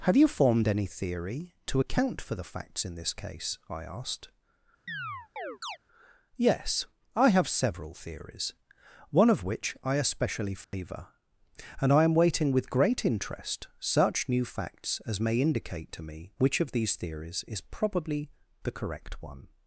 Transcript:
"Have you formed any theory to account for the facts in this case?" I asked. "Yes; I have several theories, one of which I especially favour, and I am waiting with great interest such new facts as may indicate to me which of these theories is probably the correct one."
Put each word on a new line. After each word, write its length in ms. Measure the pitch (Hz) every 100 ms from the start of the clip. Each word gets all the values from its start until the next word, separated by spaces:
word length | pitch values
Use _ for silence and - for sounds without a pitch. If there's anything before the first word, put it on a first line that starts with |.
"Have 120 | - 214
you 100 | 302
formed 400 | - 135 113 110
any 200 | 104 98
theory 640 | - 90 87 90 131 180 _ -
to 120 | 131
account 440 | - - 262 -
for 160 | - 92
the 120 | 90
facts 360 | 90 - -
in 100 | 92
this 180 | 85 82
case?" 460 | - 90 82 - - -
I 140 | 80
asked. 460 | 80 92 127 - - _ _ _ _ _ - 1077 1077 1077 906 - 659 571 960 807 _ _ - _ _ -
"Yes; 500 | 240 - - - - _ _
I 140 | - 262
have 320 | 185 - -
several 320 | 120 92 78
theories, 640 | - 82 80 - - - - _ _ - - -
one 180 | 147 240
of 160 | 185
which 320 | 90 107 - -
I 140 | 131 143
especially 580 | 139 - 113 - 101
favour, 540 | 95 - 98 87 80 92 _ _ _ _ - - -
and 100 | 135
I 120 | 143
am 100 | 160
waiting 360 | 160 170 - 147
with 200 | 131 -
great 340 | 120 175 254
interest 640 | 190 107 - - - - - _
such 480 | - 147 196 - -
new 200 | 123 120
facts 560 | - 87 _ - -
as 160 | - 104
may 180 | 110 117
indicate 540 | 147 127 - 82 78
to 100 | -
me 300 | 80 78 82 _
which 220 | 135 -
of 100 | 151
these 260 | 117 110 -
theories 480 | 82 78 82 - -
is 140 | 107
probably 680 | - - 214 180 156 147 147 _ _ _
the 100 | -
correct 480 | - 95 76 - -
one." 280 | 73 67 - _